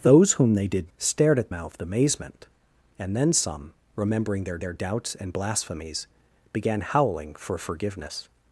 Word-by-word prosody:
Those 170 - +10
whom 120 - +5
they 100 0 +1
did 90 -3 -4
stared 155 -3 +4
at 115 - -2
mouthed 85 -3 -9
amazement, 125 - -1 0.5
and 100 0 -5
then 150 +6 +4
some, 75 - +1 0.2
remembering 105 -2 -1
their 90 -3 -6
their 90 -2 -6
doubts 100 +7 -4
and 95 -3 -10
blasphemies, 90 -6 -3 0.5
began 110 -1 -1
howling 75 0 0
for - - -6
forgiveness. 105 -1 -7
100 Hz, 150 wpm, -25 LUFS, 90-115 Hz, 0.5 s, Those